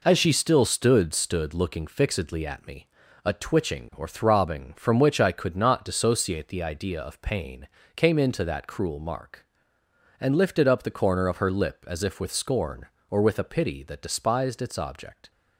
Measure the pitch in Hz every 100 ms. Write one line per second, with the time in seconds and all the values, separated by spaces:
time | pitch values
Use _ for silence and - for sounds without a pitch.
0 | 165 180 170 139 - 156 113 - 120 123
1 | 82 - - 85 76 87 87 87 76 -
2 | 143 - 80 82 76 67 - 69 _ _
3 | _ _ - - - 160 - 69 57 -
4 | 73 - 110 107 85 76 65 - - 117
5 | 147 - 101 - 95 87 117 127 - -
6 | 113 120 - 80 - 92 82 76 98 80
7 | 67 - - 104 69 64 67 _ _ -
8 | 165 156 135 - 85 73 - - 92 73
9 | 80 78 - - _ _ _ _ _ _
10 | _ _ 131 147 190 - 135 127 123 -
11 | 104 90 92 90 95 95 82 - - 85
12 | 95 - 95 - - 127 78 65 - _
13 | _ 104 107 104 95 165 156 67 69 73
14 | - - 113 123 131 120 123 - 71 -
15 | - - - _ _